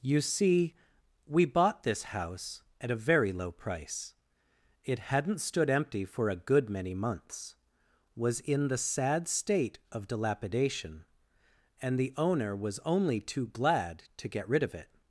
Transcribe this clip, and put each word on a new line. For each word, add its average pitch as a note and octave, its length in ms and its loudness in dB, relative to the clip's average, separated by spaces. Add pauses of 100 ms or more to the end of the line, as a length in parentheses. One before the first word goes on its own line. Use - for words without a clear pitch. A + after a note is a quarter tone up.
"You C#3 200 2
see, F3 540 2 (500)
we E3 200 4
bought F3 380 2
this A2 200 0
house F2+ 600 -8 (160)
at A#2 120 -4
a A#2+ 40 2
very A#2 360 4
low F2+ 200 -4
price; - 640 -8 (680)
it B2+ 160 -2
hadn't D3 400 0
stood D#3 300 0
empty C3+ 360 0
for A2 240 0
a F#2+ 60 0
good C3 340 4
many F#2 240 -4
months, - 640 -6 (600)
was A#2 240 -2
in C#3+ 280 0
the C3 100 0
sad C#3+ 500 0
state E3+ 520 0 (120)
of G#2 160 -8
dilapidation, G#2+ 1000 -2 (760)
and B2+ 180 0
the C3 180 0
owner D3 380 0
was G2+ 240 -4
only D#3+ 400 2
too A#2+ 280 -4
glad A2 560 0 (140)
to - 100 -10
get G2+ 220 -6
rid D3 140 4
of - 120 -4
it. - 200 -16 (160)